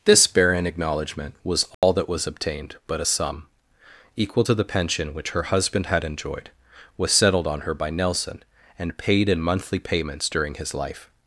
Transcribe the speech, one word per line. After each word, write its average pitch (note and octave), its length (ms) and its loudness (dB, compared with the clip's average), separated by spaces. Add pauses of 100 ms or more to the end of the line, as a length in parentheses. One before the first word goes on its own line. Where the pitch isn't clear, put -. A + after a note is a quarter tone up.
This G#2 200 8
barren F2+ 400 4
acknowledgment D#2 760 -4
was F2 260 0
all F#2 240 4
that F2+ 160 0
was E2+ 160 -4
obtained; D2 500 -6 (120)
but D#2+ 120 -4
a D2+ 60 -4
sum, D#2 440 -4 (680)
equal A2 300 0
to B2 100 2
the G#2 100 0
pension D#2+ 500 -2
which D#2 180 -8
her E2+ 120 -2
husband F#2+ 440 0
had E2 160 0
enjoyed, D2+ 460 -8 (480)
was F2+ 140 0
settled F#2 360 4
on D2 140 -4
her D#2+ 120 -4
by D2+ 160 -4
Nelson, F2+ 540 -2 (340)
and E2+ 180 -6
paid G2+ 320 2
in E2+ 140 2
monthly F#2 380 0
payments D2+ 500 -4
during D2 240 -2
his - 180 -8
life. C#2 380 -8 (160)